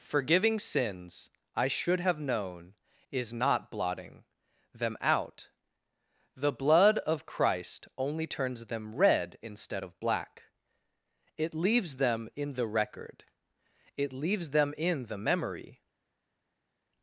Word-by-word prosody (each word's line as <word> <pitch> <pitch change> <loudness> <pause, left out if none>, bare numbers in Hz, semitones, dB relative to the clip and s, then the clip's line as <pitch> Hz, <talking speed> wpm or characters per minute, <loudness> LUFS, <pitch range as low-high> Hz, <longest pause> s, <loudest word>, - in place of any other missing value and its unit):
Forgiving 180 +10 +3
sins, 90 - +1 0.3
I - - +2
should 180 +1 +1
have 180 -3 +1
known, 95 - -4 0.4
is 125 -4 -2
not 125 +4 +1
blotting, 90 -4 -5 0.5
them - - -3
out. - - 0 0.8
The 145 +2 +1
blood 165 +11 +6
of 155 -2 -2
Christ - - 0
only 150 +5 -2
turns 125 -5 -2
them 110 0 -7
red 125 - +4
instead 105 -3 -3
of - - -13
black. - - -3 0.9
It 160 +1 -2
leaves 180 - +2
them 115 -4 +1
in 145 0 -4
the 125 -2 -1
record. 110 -1 -3 0.7
It 140 -1 -1
leaves 165 +4 -2
them 145 -1 +3
in 160 -6 -1
the 110 - -6
memory. 100 - -2
135 Hz, 120 wpm, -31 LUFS, 110-160 Hz, 0.9 s, blood